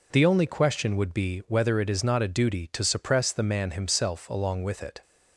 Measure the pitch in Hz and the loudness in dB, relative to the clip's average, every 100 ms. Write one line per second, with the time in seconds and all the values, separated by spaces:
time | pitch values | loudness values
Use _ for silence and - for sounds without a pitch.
0 | _ 135 160 185 160 - 151 - 113 101 | _ 4 6 4 2 2 2 2 -2 0
1 | 98 95 95 90 - 113 117 110 104 98 | 0 -2 -2 -4 0 2 2 2 0 0
2 | 117 120 104 90 120 98 82 - 104 107 | 0 0 0 2 0 0 -8 -4 -2 -4
3 | - 131 - - 104 104 95 87 95 - | 0 0 0 -2 0 0 -2 -4 -2 -2
4 | 110 - - 101 98 92 95 98 - - | -2 -4 -8 -4 -2 -2 -4 -6 -10 -14
5 | _ _ _ | _ _ _